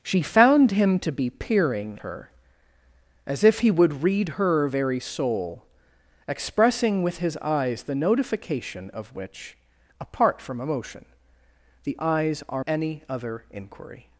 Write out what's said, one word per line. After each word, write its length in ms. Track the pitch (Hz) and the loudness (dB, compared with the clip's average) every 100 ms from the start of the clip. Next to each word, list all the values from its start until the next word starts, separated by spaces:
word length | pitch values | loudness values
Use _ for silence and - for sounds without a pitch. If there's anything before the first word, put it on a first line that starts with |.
She 180 | - 185 | 0 -2
found 500 | 151 220 247 294 262 | 2 6 8 8 6
him 280 | 202 196 185 | 4 2 2
to 120 | 170 | -2
be 180 | 139 123 | -2 -4
peering 680 | - - 214 156 107 107 104 | -4 -2 0 2 -2 -6 -10
her 320 | 92 85 - _ _ _ _ _ _ _ _ _ - | -12 -12 -16 _ _ _ _ _ _ _ _ _ -8
as 160 | 139 | 4
if 180 | 214 214 | 4 6
he 120 | 233 | 2
would 320 | 170 175 143 | 6 4 4
read 260 | 170 196 185 | 0 2 -2
her 380 | 170 190 160 143 | -2 0 2 0
very 340 | 135 135 127 | 0 0 -2
soul 640 | - - 131 107 87 85 _ _ _ _ _ _ - | -6 -4 -2 -2 -4 -10 _ _ _ _ _ _ -10
expressing 760 | 139 - - 233 - 233 196 | -8 -4 2 2 4 0 0
with 160 | 175 175 | -2 -2
his 180 | 175 156 | -4 -4
eyes 460 | 151 151 127 113 | -2 0 0 -4
the 120 | - 139 | -4 -2
notification 960 | 165 240 254 220 - 135 - 92 95 | 2 2 0 -4 -4 -6 -4 -12 -12
of 200 | - - | -12 -12
which, 440 | - 165 - - - _ _ _ _ | -10 -12 -12 -20 -20 _ _ _ _
apart 400 | - - 226 - | -16 2 2 2
from 200 | - 120 | -8 -8
emotion, 440 | 143 139 - - - _ _ _ _ _ _ _ | -4 -6 -6 -16 -20 _ _ _ _ _ _ _
the 120 | - - | -8 -4
eyes 440 | 160 160 156 151 - | -2 0 0 -4 -6
are 160 | 131 131 | -6 -2
any 340 | 156 156 151 - | -2 -2 -6 -8
other 340 | 131 117 113 _ | -8 -6 -10 _
inquiry. 560 | 101 98 - - 120 _ | -14 -14 -16 -16 -16 _